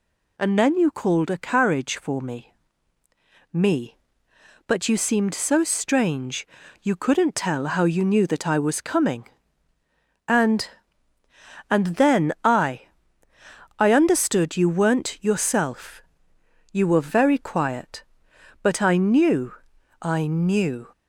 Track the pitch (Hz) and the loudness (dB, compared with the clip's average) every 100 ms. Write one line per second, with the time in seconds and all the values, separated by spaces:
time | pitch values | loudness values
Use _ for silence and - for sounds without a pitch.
0 | _ _ _ - 196 196 247 359 330 - | _ _ _ -6 -2 2 2 2 0 0
1 | 202 170 160 180 - 247 247 143 131 - | 0 0 0 -4 -2 0 2 0 -4 -10
2 | - 135 127 120 - _ _ _ _ _ | -6 -6 -6 -12 -16 _ _ _ _ _
3 | _ _ _ _ _ 165 202 147 120 _ | _ _ _ _ _ 0 0 0 -4 _
4 | _ _ _ _ - _ - 214 - 220 | _ _ _ _ -20 _ -4 -4 0 -2
5 | - 214 202 - - 294 330 - - 269 | 0 0 -2 -4 0 0 0 -4 -2 0
6 | 208 139 127 127 - - - _ 196 185 | 0 -2 -8 -10 -14 -20 -20 _ -6 -4
7 | - 285 339 - 185 143 147 185 170 170 | 0 2 0 -2 -4 -4 -4 0 0 0
8 | 190 214 185 156 165 151 147 - - 330 | 0 2 0 -2 -2 -2 -2 -6 -4 0
9 | 254 120 - _ _ _ _ _ _ _ | 0 -2 -12 _ _ _ _ _ _ _
10 | _ _ - 233 226 220 - _ _ _ | _ _ 0 2 2 0 -4 _ _ _
11 | _ _ _ _ - - - 208 180 170 | _ _ _ _ -20 -20 -2 -2 -2 2
12 | 285 240 156 - 226 226 147 127 _ _ | 2 4 0 0 0 2 0 -6 _ _
13 | _ _ _ _ - - - - 208 240 | _ _ _ _ -20 -20 -20 0 4 4
14 | 330 349 - 208 160 - 175 170 208 254 | 4 2 0 0 0 0 0 2 2 0
15 | - - 208 208 - 220 143 120 - - | -4 -4 -2 -2 0 -2 -2 -6 -18 -20
16 | _ _ _ _ _ _ _ 190 190 165 | _ _ _ _ _ _ _ -2 2 2
17 | 147 220 277 277 - 175 139 123 - - | 2 2 2 0 -2 -4 -4 -6 -12 -20
18 | _ _ _ _ - _ 202 185 196 180 | _ _ _ _ -20 _ -2 0 2 2
19 | 196 254 339 165 123 - _ _ _ _ | 4 4 4 0 -4 -12 _ _ _ _
20 | 170 160 156 160 175 202 175 123 117 _ | -4 -2 -2 0 0 0 -2 -4 -12 _